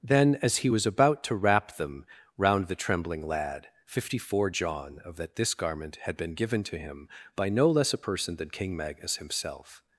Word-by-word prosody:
Then 140 Hz, 0 st, +6 dB
as 120 Hz, -2 st, +4 dB
he 130 Hz, -, +2 dB
was 110 Hz, -3 st, +3 dB
about 140 Hz, +7 st, +5 dB
to 115 Hz, -, -1 dB
wrap 105 Hz, +1 st, +3 dB
them 70 Hz, -1 st, -7 dB, 0.3 s
round 100 Hz, -1 st, +4 dB
the 95 Hz, -, -4 dB
trembling 85 Hz, -5 st, -2 dB
lad, 75 Hz, -1 st, -4 dB, 0.2 s
fifty -, -, -3 dB
four 100 Hz, -1 st, 0 dB
John 75 Hz, -5 st, -4 dB
of 85 Hz, -1 st, -15 dB
that 85 Hz, -2 st, -9 dB
this 115 Hz, -1 st, +2 dB
garment 80 Hz, -1 st, -5 dB
had -, -, -5 dB
been 85 Hz, -1 st, -6 dB
given 115 Hz, +2 st, -1 dB
to 85 Hz, -, -6 dB
him 75 Hz, -2 st, -13 dB, 0.3 s
by 100 Hz, -1 st, -1 dB
no 130 Hz, +10 st, +5 dB
less 145 Hz, -3 st, +4 dB
a -, -, -10 dB
person 95 Hz, -4 st, -3 dB
than 80 Hz, -2 st, -8 dB
King 95 Hz, -3 st, -5 dB
Magnus 75 Hz, -2 st, -4 dB
himself. -, -, -6 dB
95 Hz, 200 wpm, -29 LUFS, 80-115 Hz, 0.3 s, Then